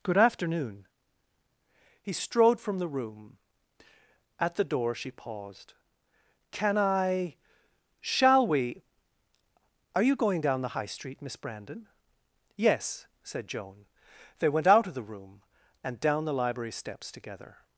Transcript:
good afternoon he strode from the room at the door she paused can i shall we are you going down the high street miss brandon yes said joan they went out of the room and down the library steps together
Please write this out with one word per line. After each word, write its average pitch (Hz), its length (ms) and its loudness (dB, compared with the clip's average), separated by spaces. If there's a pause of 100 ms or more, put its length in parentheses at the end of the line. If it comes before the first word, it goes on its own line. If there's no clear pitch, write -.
good 180 140 0
afternoon 165 680 0 (1120)
he 202 100 -8
strode 233 480 4
from 196 200 -4
the 180 80 -2
room 110 500 -6 (1000)
at 170 160 -2
the - 80 0
door 123 320 -2
she 127 160 -10
paused 101 640 -14 (760)
can 208 260 0
i 185 600 0 (640)
shall 262 480 6
we 139 360 0 (1120)
are 185 60 4
you 262 140 4
going 196 260 2
down 135 200 2
the 127 80 -4
high 107 180 -4
street - 340 -12
miss 139 140 -10
brandon 110 520 -12 (680)
yes - 500 0 (180)
said 113 240 -10
joan 101 400 -10 (520)
they 160 100 2
went 151 180 0
out 214 200 6
of 151 80 -12
the 123 80 -6
room 101 400 -14 (400)
and 123 160 -6
down 156 260 2
the 156 80 -2
library 123 380 -2
steps - 400 -12
together 104 480 -16 (200)